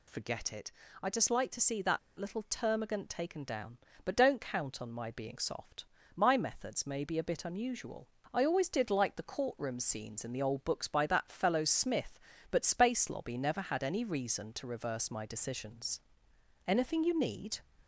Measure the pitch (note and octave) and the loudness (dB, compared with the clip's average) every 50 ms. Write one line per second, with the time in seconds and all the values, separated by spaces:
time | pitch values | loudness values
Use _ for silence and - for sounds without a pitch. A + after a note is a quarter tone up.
0 | _ - - - A2 - A#2+ A2+ - - A2+ G#2+ - - - - - - - - | _ -10 -10 -8 -6 -4 -6 -4 -4 -8 -8 -8 -12 -12 -16 -16 -20 -20 -16 -8
1 | - F#3+ - A3+ - - A#3+ B3 C4 - - A#3+ - - A3+ G#3+ F#3 F#3 E3 - | -6 -4 2 2 2 4 4 2 2 0 0 0 2 2 2 2 2 0 0 0
2 | _ _ _ - G3 G#3 - A3 G#3 _ - - - A3 A3 A3 A3 G#3+ A3 G3+ | _ _ _ -8 -8 -4 -4 -6 -4 _ -4 0 2 2 2 2 0 -2 -2 -4
3 | F#3+ - - - F3 F3 - D#3 C#3+ - A2+ G#2+ A2 A2+ B2 - - _ - - | -4 -6 -6 -6 -6 -6 -4 -8 -6 -4 -6 -6 -6 -10 -14 -16 -20 _ -20 -6
4 | - F#3+ F#3+ - B3 C4+ C#4 A3 - - - F#3 D3+ C3+ - - B2+ A#2 A#2 A#2+ | -4 0 6 8 8 8 8 4 -4 -4 -2 -2 -2 -2 -6 -8 -8 -6 -6 -6
5 | A#2 A2+ A#2 - A2 A2+ - - - - - - - - - - - _ _ _ | -6 -6 -6 -6 -8 -8 -6 -6 -6 -6 -6 -8 -12 -12 -16 -16 -16 _ _ _
6 | - - - - G3 A#3+ C4+ B3+ E3 A2 - - - G2+ G#2+ - - C#3+ C#3 C#3 | -20 -16 0 4 4 6 6 4 2 -2 -4 -6 -10 -6 -6 -6 -4 -2 -2 -2
7 | D3+ D#3+ E3 D#3+ D#3+ - E3+ - - E3+ F3 G3 A#3 C4 B3 - - A#2 - - | -2 0 -2 -2 0 0 -4 -4 -4 -6 -6 -4 -4 -4 -6 -6 -8 -12 -12 -12
8 | C3+ _ _ _ _ - - B3 C4 D#4 E4+ F#4+ F4+ - - C#4+ B3 - G3+ G3 | -14 _ _ _ _ -4 0 2 4 4 4 4 2 2 2 2 2 4 4 4
9 | G3+ - - - - - - - C#4 C4 - - C#3+ C3+ B2 B2 B2 - - A2 | 4 2 2 -8 -10 -6 -4 -2 -2 -2 -2 -4 -4 -4 -2 -2 -2 -2 -2 -2
10 | G#2+ A2 G#2+ G#2+ - A2+ B2 C3 C#3 C3+ C#3 C3+ _ - D3+ - - - - C#3+ | -6 -8 -8 -8 -6 -4 -2 0 2 2 0 0 _ 0 0 0 -2 0 2 2
11 | D3 D3+ F#3 F#3 - - - - - F3 E3 D#3+ D#3 D#3+ - - - B3+ B3 D3 | 2 4 2 0 0 -2 -4 0 2 2 4 4 2 4 4 4 2 2 0 -2
12 | - - - - - - - - - - - F3+ - - - - B3 A#3+ B3 - | -2 -6 -14 -18 -20 -20 -20 -20 -10 0 2 4 4 4 6 8 6 6 6 2
13 | - - - G2+ - - A#2+ B2 C3+ D3 D#3+ G3+ F#3 - D3 C3 C3 C3+ E3 A3 | 0 0 -2 -6 -6 -4 -4 0 0 0 0 -2 -4 -4 -2 -2 0 0 -2 -2
14 | B3 G#3+ E3+ C#3 B2 A2+ - - G2+ A2 A#2 - - B2 A#2+ A2+ - A#2 A2+ A2 | -2 -2 -2 -2 0 -2 -2 -4 -4 -8 -10 -8 -6 -6 -6 -4 -4 -4 -2 -2
15 | - - A#2+ A2 G#2+ G#2 A#2 - - C#3 B2+ - - G#2+ A2+ A2+ - - - - | -4 -4 -4 -6 -6 -4 -4 -2 -2 -2 -2 -4 -8 -10 -12 -8 -6 -6 -6 -6
16 | _ _ - _ _ _ - - _ _ - _ _ - G3 A#3 B3+ - E4 D#4+ | _ _ -20 _ _ _ -20 -20 _ _ -20 _ _ 2 2 2 2 2 0 2
17 | D#4+ F4 E4+ E4 B3 B2+ G2+ - - G#3+ - - - _ _ - - | 2 2 4 2 0 0 -2 -6 -6 -8 -8 -8 -10 _ _ -20 -20